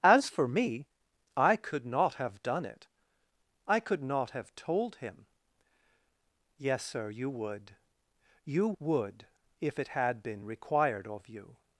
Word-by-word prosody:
"As 280 +6 +10
for - - +2
me, 120 +2 0 0.5
I 215 - +8
could 150 - -5
not 160 +9 +3
have 120 -8 -5
done - - -1
it. - - -14 0.8
I 210 +2 +6
could 195 -9 -2
not 135 -2 -1
have 125 -3 -9
told 205 +7 -1
him." 120 -8 -11 1.3
"Yes, 135 -2 0
sir, 105 -2 -5
you 125 +6 -4
would; 105 -4 -7 0.7
you 195 +8 +1
would, 150 -10 -1 0.3
if 150 -1 -2
it 140 - -3
had 125 -5 0
been 105 -2 -8
required 115 0 +1
of 105 -2 -11
you." 105 -3 -16
130 Hz, 140 wpm, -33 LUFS, 110-150 Hz, 1.3 s, As